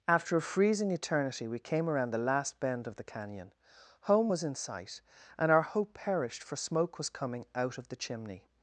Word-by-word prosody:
After 170 0 +4
a 165 - +5
freezing 205 +5 +3
eternity 140 -9 -1
we 120 +1 -5
came 160 +7 -1
around 135 -6 +1
the 115 +1 -1
last 140 +1 +1
bend 125 -3 -2
of 115 - -9
the - - -11
canyon. 100 -3 -11 0.5
Home 215 +1 +5
was 175 -3 +1
in 145 -3 -3
sight, - - -7 0.4
and 160 0 +4
our 160 0 +9
hope 210 +3 -2
perished 175 - -2
for 145 - -8
smoke 165 +3 0
was 155 -2 -2
coming 120 -3 -6
out 125 0 -2
of 125 -1 -12
the 125 - -9
chimney! 110 -6 -8
140 Hz, 200 wpm, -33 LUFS, 120-170 Hz, 0.5 s, our